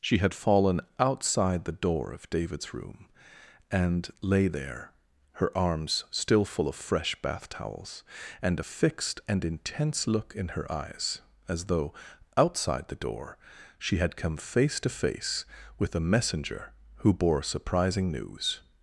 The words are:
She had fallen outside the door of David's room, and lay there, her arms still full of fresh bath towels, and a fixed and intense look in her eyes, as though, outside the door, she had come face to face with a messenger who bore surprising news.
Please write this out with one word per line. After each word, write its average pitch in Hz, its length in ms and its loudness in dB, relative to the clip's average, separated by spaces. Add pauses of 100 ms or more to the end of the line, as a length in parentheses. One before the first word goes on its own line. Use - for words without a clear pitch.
She - 160 2
had 92 160 2
fallen 98 480 4 (180)
outside 95 640 2
the 85 60 -4
door 82 400 0
of - 200 -14
David's 82 420 -2
room, - 340 -12 (640)
and 87 400 2 (120)
lay 98 260 6
there, 67 460 -6 (400)
her - 220 0
arms 82 540 0
still - 340 4
full 85 240 0
of 67 80 -4
fresh - 460 -2
bath - 280 -6
towels, - 540 -10 (380)
and 90 180 2
a 80 40 -6
fixed - 680 0
and 95 180 0
intense 143 600 -2
look 110 300 0
in 95 120 -4
her - 220 -6
eyes, - 500 -6 (280)
as 85 160 -2
though, 82 280 0 (440)
outside 127 520 2
the - 60 -8
door, 62 420 -6 (400)
she - 220 0
had 87 180 2
come 80 200 -2
face - 440 2
to 127 80 0
face - 560 -2 (340)
with - 160 0
a 82 60 2
messenger 87 720 0 (260)
who 104 140 6
bore 82 300 4
surprising 92 680 0
news. 50 480 -6 (220)